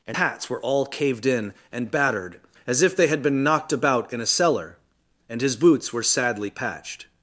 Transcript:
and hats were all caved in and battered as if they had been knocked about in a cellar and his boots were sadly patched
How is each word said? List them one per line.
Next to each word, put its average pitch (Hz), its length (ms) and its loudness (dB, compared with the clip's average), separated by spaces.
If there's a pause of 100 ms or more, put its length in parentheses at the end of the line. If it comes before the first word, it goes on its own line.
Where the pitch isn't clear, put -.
and 113 100 -8
hats 151 340 -2
were 120 120 -6
all 139 260 0
caved 131 400 -2
in 113 260 0 (200)
and 117 200 -6
battered 110 480 -2 (260)
as 127 160 0
if 185 140 2
they 170 120 6
had 147 140 0
been 139 220 2
knocked 151 280 2
about 127 420 0
in 117 80 -6
a 110 40 -4
cellar 120 520 0 (500)
and 117 140 -6
his 131 160 0
boots 147 340 4
were 117 100 -4
sadly 107 480 0
patched - 560 -10 (160)